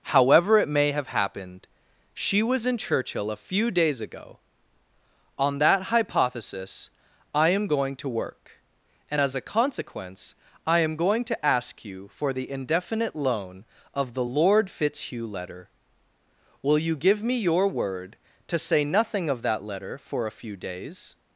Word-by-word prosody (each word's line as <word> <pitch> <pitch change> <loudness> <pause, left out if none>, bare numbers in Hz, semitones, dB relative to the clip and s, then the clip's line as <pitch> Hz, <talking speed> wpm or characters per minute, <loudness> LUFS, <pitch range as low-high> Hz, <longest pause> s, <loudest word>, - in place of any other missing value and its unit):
However 160 - +6
it 210 - +3
may 145 0 +3
have 145 -2 -3
happened, 95 -2 -4 0.5
she 205 +2 +2
was 250 +1 +2
in 250 -1 +1
Churchill 110 - -1
a 105 - -6
few 215 +5 -1
days 160 - +2
ago. 110 - -11 1.0
On 140 +1 0
that 185 +6 +5
hypothesis 125 - 0 0.4
I 155 +2 +4
am 200 +3 +1
going 140 -4 0
to 135 - -5
work, 115 -2 -7 0.5
and 150 -1 +1
as 140 -1 +3
a 130 - -3
consequence 220 - -2 0.3
I 170 +1 +4
am 155 -1 0
going 205 +8 +1
to 230 -10 -3
ask 125 -4 +2
you 100 -1 -11
for 135 +7 -3
the 130 0 -6
indefinite 170 - -2
loan 105 -9 -3 0.3
of 135 -4 -3
the 125 0 -2
Lord 175 - +3
Fitzhugh 135 -8 -2
letter. 90 -3 -10 0.9
Will 150 +3 +4
you 165 +1 -1
give 195 +7 +3
me 245 +2 0
your 185 -2 +2
word 95 - -5 0.3
to 170 - 0
say 150 -1 +5
nothing 195 0 0
of 125 -4 -2
that 110 -3 0
letter 105 +4 -8
for 120 -4 -4
a 110 - -8
few 105 -3 -10
days?" 90 0 -7
145 Hz, 155 wpm, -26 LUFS, 115-190 Hz, 1.0 s, However